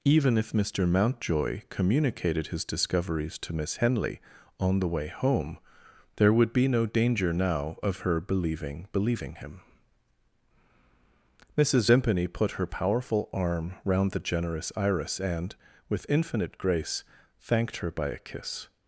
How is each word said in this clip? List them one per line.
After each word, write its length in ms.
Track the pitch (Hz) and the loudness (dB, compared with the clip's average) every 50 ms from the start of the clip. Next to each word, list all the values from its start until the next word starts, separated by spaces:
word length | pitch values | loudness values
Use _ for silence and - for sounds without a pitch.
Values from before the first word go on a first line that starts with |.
| _ | _
Even 300 | 139 151 160 139 135 117 | 6 4 6 6 4 4
if 160 | 110 110 - | 2 0 0
Mister 360 | - 110 98 - - - 92 | 0 0 0 0 0 0 2
Mountjoy 720 | 87 87 92 101 120 131 - - - 82 76 69 58 57 107 - _ | 4 4 4 4 2 0 -4 -2 0 0 0 0 0 -4 -6 -10 _
communicated 800 | - - 92 90 113 151 156 127 - - - 87 78 80 78 | -2 0 2 2 4 2 2 0 -2 0 -2 0 0 0 -2
his 180 | - 82 80 - | -2 -6 -6 -6
discoveries 720 | - - - - - - 90 87 90 82 78 76 78 - | -6 -4 -4 -2 0 0 0 0 0 -4 -4 -4 -6 -8
to 160 | - - - 82 | -12 -8 -6 -4
Miss 240 | 78 76 - - | -4 -4 -6 -2
Henley, 420 | - 117 120 131 110 76 - - - _ - - - - - _ - | 0 0 0 2 0 -2 -4 -6 -8 _ -20 -20 -20 -20 -20 _ -2
on 200 | 95 92 95 98 | 0 0 2 2
the 80 | 92 | 0
way 200 | 85 85 78 76 | 0 -2 -2 -4
home, 520 | 76 - - - 135 135 92 71 76 85 - _ - - - - - - - _ _ _ | -6 -6 -2 0 0 0 0 -2 -4 -10 -14 _ -20 -20 -20 -20 -20 -20 -20 _ _ _
there 180 | - 107 104 110 | 4 4 6 6
would 180 | 117 117 113 | 6 4 4
be 160 | - 123 127 | 4 0 2
no 200 | 135 127 117 113 | 2 2 0 0
danger 440 | 104 - 117 113 123 123 110 95 87 | 0 2 2 2 2 2 0 0 0
now 460 | 82 87 92 92 82 73 71 78 85 - - | 2 2 0 0 0 0 -2 -4 -6 -4 -4
of 160 | 101 92 - | -4 -4 -2
her 200 | - 92 85 82 | 0 0 0 0
believing 680 | 87 - 98 95 87 82 80 78 76 71 71 82 87 - | 0 0 -2 0 0 -2 -2 -4 -6 -8 -8 -8 -12 -4
believing 440 | - 98 101 117 120 107 76 67 78 | -2 0 0 0 -2 -2 -4 -10 -10
him. 260 | - - 76 - 95 - _ - _ _ _ _ _ _ _ _ _ _ _ _ _ _ _ _ _ _ _ _ _ _ _ _ _ _ _ _ _ _ _ _ _ - _ _ | -12 -14 -14 -14 -16 -20 _ -20 _ _ _ _ _ _ _ _ _ _ _ _ _ _ _ _ _ _ _ _ _ _ _ _ _ _ _ _ _ _ _ _ _ -20 _ _
Missus 360 | - 147 - - 127 104 113 | 0 2 4 4 2 6 6
Vimpany 420 | 117 131 127 120 98 90 90 87 | 6 6 6 2 0 2 0 -2
put 200 | - - 107 101 - | -2 -2 -2 -2 0
her 140 | - 92 | -4 -6
powerful 640 | - - - 92 95 107 123 123 - 113 107 - - - | -6 -4 -2 0 0 0 0 -2 0 -2 -2 -2 -2 -4
arm 420 | 98 92 87 87 82 80 90 95 - _ | -2 -2 0 -2 -2 -4 -6 -10 -6 _
round 300 | 98 92 95 98 95 - | 0 2 2 2 2 0
the 80 | 90 | -2
generous 500 | - - 87 85 85 85 82 78 78 - - | -4 -2 -2 -2 -2 -2 -4 -4 -6 -6 -4
Iris, 420 | - 98 101 95 80 76 - - - | -2 0 0 0 0 -2 -4 -6 -4
and, 380 | 92 92 87 82 85 92 - _ _ - - _ _ _ | -2 -2 -2 -2 -4 -6 -8 _ _ -20 -20 _ _ _
with 200 | 107 95 - - | -4 -4 0 0
infinite 480 | 143 156 165 - - 113 90 - - | 0 0 0 -2 -2 -2 -4 -4 -6
grace, 460 | - - 92 87 82 76 - - - - _ - - _ _ _ _ | -2 0 0 0 0 -2 -4 -8 -10 -10 _ -20 -20 _ _ _ _
thanked 360 | _ - 117 113 117 113 - | _ 0 0 0 0 -2 -4
her 140 | - - 85 | -6 -6 -6
by 160 | - - 76 | -4 -2 -4
a 120 | 71 60 - | -4 -4 -8
kiss. 500 | _ - - - - - - - - - _ _ _ | _ -14 -14 -12 -10 -10 -12 -12 -14 -18 _ _ _